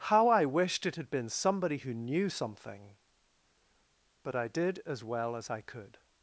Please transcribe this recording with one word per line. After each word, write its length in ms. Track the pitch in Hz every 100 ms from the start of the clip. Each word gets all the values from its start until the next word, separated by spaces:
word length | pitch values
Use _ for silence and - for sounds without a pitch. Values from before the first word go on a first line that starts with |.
"How 240 | - 214 233
I 160 | 220
wished 420 | 147 147 180 - -
it 80 |
had 160 | 165 139
been 180 | 139 113
somebody 480 | - 190 196 175 147
who 160 | 135
knew 340 | 117 117 156
something! 720 | 196 - 117 104 110 101 101 101 _ _ _ _ _ _ _ _ _ _ _ _
But 100 | 135
I 140 | 127 117
did 340 | 160 175 185
as 180 | - 127
well 320 | 113 117 117
as 140 | 117 -
I 100 | 113
could. 400 | - 120 98 - _ _